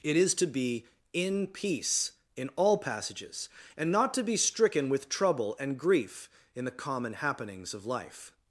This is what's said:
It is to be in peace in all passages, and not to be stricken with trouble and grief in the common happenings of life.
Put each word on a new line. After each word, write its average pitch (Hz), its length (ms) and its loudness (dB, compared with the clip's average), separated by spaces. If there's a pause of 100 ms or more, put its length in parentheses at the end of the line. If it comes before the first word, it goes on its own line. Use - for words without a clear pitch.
It 151 120 2
is 175 200 6
to 180 120 2
be 123 380 -2 (280)
in 190 340 0
peace - 640 -2 (220)
in 135 200 -6
all 202 220 6
passages, 107 720 -6 (280)
and 160 140 0
not 240 220 2
to 262 100 0
be 220 140 0
stricken 156 520 2
with 135 200 0
trouble 127 500 2
and 139 180 -4
grief 143 520 0 (260)
in 123 100 -4
the 127 60 -2
common 123 420 -4
happenings 101 600 -4
of 101 120 -12
life. 113 460 -8 (180)